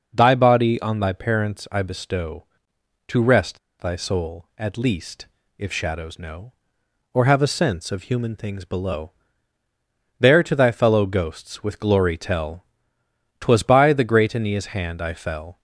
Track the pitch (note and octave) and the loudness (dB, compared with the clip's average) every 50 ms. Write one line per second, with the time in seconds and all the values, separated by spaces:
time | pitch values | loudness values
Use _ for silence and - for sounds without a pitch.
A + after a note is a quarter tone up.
0 | _ _ - G#2+ A#2 B2 C3+ B2 B2+ B2 A#2+ A#2 A#2+ A#2 A#2 A#2 - A2 A2 G#2+ | _ _ 2 4 6 6 6 6 6 6 6 6 4 2 0 -2 -2 -4 -2 -2
1 | G2 F#2+ F#2+ _ - A#2+ A2+ G#2+ G#2+ G#2 G2+ - - - - G2+ F#2+ F#2 F2+ - | -2 -2 -4 _ -4 -2 -2 0 -2 -4 -6 -10 -14 -6 -6 -4 -4 -4 -8 -12
2 | - _ F#2+ F2+ E2+ D#2+ D#2+ E2+ _ _ _ _ _ _ _ _ _ _ _ _ | -8 _ -6 -6 -6 -6 -10 -14 _ _ _ _ _ _ _ _ _ _ _ _
3 | _ - - B2+ A2+ B2 B2+ G#2+ F2+ - - _ _ _ _ _ - F2+ F2 E2+ | _ -2 0 2 4 6 4 4 4 0 -14 _ _ _ _ _ -8 -6 -6 -6
4 | - - G2 F2+ E2+ D#2+ E2 E2+ _ _ _ - A2 G#2+ - A#2 A#2+ C3 G2 D#2+ | -6 -4 -4 -4 -4 -6 -10 -14 _ _ _ -8 -8 -8 -6 -2 -2 -2 -2 -4
5 | - - - - - _ _ _ _ _ _ - G2+ F#2+ - - - E2 D#2 E2 | -8 -14 -18 -20 -20 _ _ _ _ _ _ -10 -10 -8 -6 -4 -4 -4 -6 -6
6 | D#2 E2 - - F2 F2+ E2 E2+ G2+ B2 _ _ _ _ _ _ _ _ _ _ | -10 -12 -14 -14 -14 -14 -14 -14 -16 -18 _ _ _ _ _ _ _ _ _ _
7 | _ _ _ B2+ A#2+ C3 C#3+ C3+ D3 C#3 - - F3+ C#3 F#2 D#2+ - - G2+ F#2 | _ _ _ 0 4 4 4 4 2 -2 0 -2 -2 -2 -2 -4 -6 -8 -10 -10
8 | - - B2+ A#2+ A#2+ A2+ A2 - - G#2 G2 G2 F2 _ F#2+ F2+ F#2 F#2+ D#2+ D2+ | -4 -4 -4 -4 -4 -6 -8 -8 -10 -10 -10 -10 -10 _ -8 -6 -4 -6 -6 -8
9 | D#2 D#2+ _ _ _ _ _ _ _ _ _ _ _ _ _ _ _ _ _ _ | -10 -14 _ _ _ _ _ _ _ _ _ _ _ _ _ _ _ _ _ _
10 | _ _ _ _ A#2+ B2+ D3 F3 E3 - D#3 C#3 C3 A#2+ A2 - B2 A2+ A2 G#2+ | _ _ _ _ 4 6 6 6 4 0 2 2 2 2 2 2 2 4 4 2
11 | G2+ F#2+ G2 G2 E2+ D#2 - - - - - - - G#2 - _ G#2+ G#2 G2+ G2 | 2 0 -2 -2 -2 -2 -8 -14 -18 -18 -18 -8 -8 -8 -8 _ 0 2 4 4
12 | F#2 F2 E2+ E2+ - - F#2 E2 D#2 D2+ E2 F2+ _ _ _ _ _ _ _ _ | 4 0 -2 -4 -4 -4 -4 -4 -4 -6 -10 -14 _ _ _ _ _ _ _ _
13 | _ _ _ _ _ _ _ _ - - A#2+ G#2+ - - B2+ C3+ C#3+ D3+ D3+ C3+ | _ _ _ _ _ _ _ _ 0 2 2 2 4 4 4 6 6 4 4 2
14 | B2 G#2+ A2+ A2 A2 A2 - A#2+ A2 G#2 G2+ G2+ - - - G2+ F2 E2+ E2+ F2 | 0 2 4 2 2 2 -2 -4 -4 -2 -4 -4 -6 -6 -6 -6 -6 -6 -8 -8
15 | E2+ E2 E2 - - F2 D#2+ D2+ D#2 F2 - _ | -8 -8 -8 -8 -8 -8 -8 -8 -10 -14 -18 _